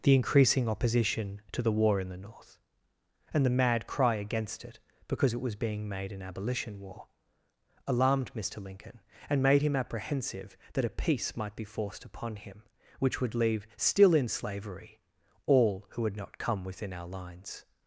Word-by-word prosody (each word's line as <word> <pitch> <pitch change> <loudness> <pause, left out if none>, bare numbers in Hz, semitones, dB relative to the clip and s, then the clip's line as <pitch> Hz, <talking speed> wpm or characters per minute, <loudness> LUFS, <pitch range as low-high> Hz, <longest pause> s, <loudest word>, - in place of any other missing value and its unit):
The 140 -2 +8
increasing 130 -1 +5
opposition 110 -2 0
to - - -2
the 115 -2 +2
war 110 -2 +3
in 95 -1 -5
the 90 - -9
North, 100 +5 -16 0.7
and 145 -3 +3
the 130 - +3
mad 125 -2 +2
cry 125 -4 +2
against 110 +2 -4
it 120 -2 -15 0.3
because 130 -4 +2
it 120 - -4
was 120 -5 -3
being 105 -1 -3
made 95 0 -5
an 95 -1 -9
abolition 100 +3 -4
war, 95 -1 -14 0.8
alarmed 130 0 +2
Mister 110 -2 -5
Lincoln, 95 +4 -13 0.3
and 140 -2 +2
made 140 +1 +6
him 150 -1 +1
apprehensive 115 -5 -4 0.2
that - - +1
a - - -2
peace - - -1
might 105 -1 -5
be 110 - -6
forced 105 -1 -7
upon 115 -2 -8
him 100 0 -14 0.4
which 135 -1 +1
would 125 -3 -2
leave 115 -3 +1
still 200 -4 +7
in 140 -6 +4
slavery 100 -3 -6 0.5
all 105 -7 +4
who 120 - -4
had 105 -2 -1
not 100 - -10
come 105 -6 -2
within 95 +1 -7
our 85 -1 -9
lines. 90 0 -10
110 Hz, 175 wpm, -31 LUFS, 100-125 Hz, 0.8 s, The